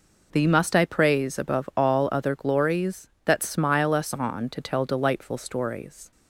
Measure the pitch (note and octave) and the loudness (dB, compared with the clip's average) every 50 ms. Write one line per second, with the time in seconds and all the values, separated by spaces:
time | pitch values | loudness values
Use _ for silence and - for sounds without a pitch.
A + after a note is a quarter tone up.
0 | _ _ _ _ _ _ - D3+ D3 D#3+ E3 D#3 E3+ - - F3 E3+ - - - | _ _ _ _ _ _ 0 2 2 4 4 4 2 4 2 2 2 2 2 4
1 | D#3+ D3+ D3 C#3 C3+ C3 - - D3 - C#3 C3 C3 - _ - C3+ C3+ C3 C3+ | 4 4 4 2 0 -2 -4 -6 -4 -2 -2 -2 -4 -2 _ 0 2 4 4 2
2 | C#3 - - C#3 - C#3 C#3 - - C#3 C#3 C#3 D3 D#3 E3+ F3+ F3+ F#3 F#3+ - | 2 0 -2 -2 -2 -4 -4 -2 -2 0 2 2 2 2 0 -2 -2 -4 -6 -10
3 | - _ _ _ _ - D#3+ - - - - E3 D#3 C#3+ C#3+ D3 D3+ D3+ D#3 D3+ | -18 _ _ _ _ 0 0 0 0 -4 -2 -2 0 2 2 2 2 2 2 0
4 | D3+ - - C#3 C3 A#2 - G2+ A#2 B2+ - - C#3 - - C3 C3 B2+ C3+ C3 | 0 -4 -6 -4 -4 -4 -4 -4 -6 -6 -6 -10 -8 -4 -4 -2 -2 -2 -2 0
5 | C3+ C3+ C3+ - - - B2 A#2+ - - - B2+ B2 A2+ A#2 - - - - - | 0 0 0 -2 -6 -8 -8 -8 -8 -8 -6 -4 -4 -4 -6 -8 -12 -16 -18 -20
6 | - - _ _ _ | -20 -20 _ _ _